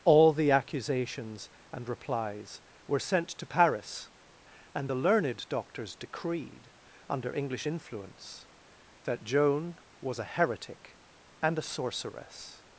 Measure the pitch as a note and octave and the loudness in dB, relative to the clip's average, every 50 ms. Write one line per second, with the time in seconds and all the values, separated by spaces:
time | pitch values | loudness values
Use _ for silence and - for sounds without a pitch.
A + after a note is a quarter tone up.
0 | _ F3+ D3+ D3+ D#3+ D#3+ D3 D3+ D#3 C#3+ C3+ C#3 - - - C3+ A#2 - C3+ B2+ | _ 8 8 10 10 8 6 4 4 6 6 4 4 0 -6 -4 -2 0 0 0
1 | B2 A#2 - - A#2 A2 A2 G#2 - - - - - - - A#2 A#2+ A#2 A#2+ - | 0 -2 -6 -8 -8 -8 -10 -12 -14 -16 -20 -20 -18 -12 -12 -10 -6 -6 -8 -6
2 | - - C3 A#2 A2+ G#2+ G#2 G#2 G#2 - - - - - - - - - C#3+ C3+ | -4 -4 -2 -2 -2 -4 -6 -8 -12 -14 -16 -18 -20 -20 -20 -20 -2 0 0 0
3 | - - G3 F3 E3+ - - - - - - D#3+ F3 D#3+ B2 G#2+ - - - - | 2 2 0 0 0 -2 -8 -12 -10 -4 6 6 6 6 6 0 -6 -10 -12 -12
4 | - - - - - - - - - - - - - - - D3 C#3 C3+ C3+ B2+ | -14 -16 -20 -20 -20 -20 -20 -20 -20 -20 -20 -20 -20 -8 -6 -6 -2 -2 -2 2
5 | C3+ F3+ A3 A3 F3 C3+ A#2 A2+ - - C#3+ B2 - - - - A2+ G2+ - - | 4 4 4 4 2 0 -4 -4 -6 -4 -4 -4 -4 -6 -10 -10 -10 -10 -10 -12
6 | A#2+ - - - - E3+ E3+ E3+ B2+ G2 - - - - - - - - - - | -12 -12 -10 -8 -4 -4 -4 -4 -6 -10 -14 -18 -20 -20 -20 -20 -20 -20 -20 -20
7 | - - D3+ C3+ A#2 B2+ - C#3+ C#3 C3+ B2+ A#2 - D3+ D#3+ E3+ - - B2 G#2 | -6 -4 -4 -2 -2 -4 -4 -2 -4 -2 -4 -4 -4 -4 -4 -4 -8 -10 -10 -10
8 | G2 F#2 F2 - - - - - - - - - - - - - - - - - | -10 -12 -16 -18 -18 -16 -16 -18 -20 -20 -20 -20 -20 -20 -20 -20 -20 -20 -20 -8
9 | - - A#2+ - - G#2+ B2+ C#3+ D3 C#3+ C#3+ D3 E3 F3 E3+ - - - - - | -4 -4 -4 -4 -4 0 2 4 4 4 2 2 -2 -6 -10 -14 -20 -20 -18 -8
10 | - C3 B2 A#2+ G#2 - - - F3 C3+ A2 - - - - - - - - - | -6 -6 -4 -4 -6 -6 2 2 2 2 2 -6 -8 -14 -16 -18 -18 -20 -20 -20
11 | - - - - - - - - - D#3 E3 D#3 D3 - - - B2+ A#2+ - - | -20 -20 -20 -20 -20 -20 -8 -2 0 0 0 0 -4 -4 -6 -4 -4 -4 -4 -6
12 | - A2 - - - - - - - - - - - - - | -8 -8 -10 -10 -14 -14 -16 -16 -16 -16 -18 -20 -20 -20 -20